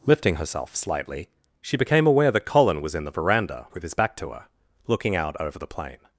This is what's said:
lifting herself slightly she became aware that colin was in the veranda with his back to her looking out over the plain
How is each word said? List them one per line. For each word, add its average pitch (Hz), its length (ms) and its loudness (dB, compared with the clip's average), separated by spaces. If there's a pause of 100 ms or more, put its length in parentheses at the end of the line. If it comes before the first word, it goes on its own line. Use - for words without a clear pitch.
lifting 110 300 4
herself 76 400 -8
slightly 71 540 -6 (320)
she - 160 -4
became 156 300 4
aware 143 240 6
that 107 140 0
colin 98 360 4
was 78 140 -6
in 76 100 -4
the 73 60 -8
veranda 80 640 0
with 85 100 -10
his 82 100 -10
back - 240 -2
to - 140 -10
her 57 160 -14 (400)
looking 110 280 -2
out 78 260 -4
over 76 180 -6
the 73 80 -10
plain 67 320 -12 (200)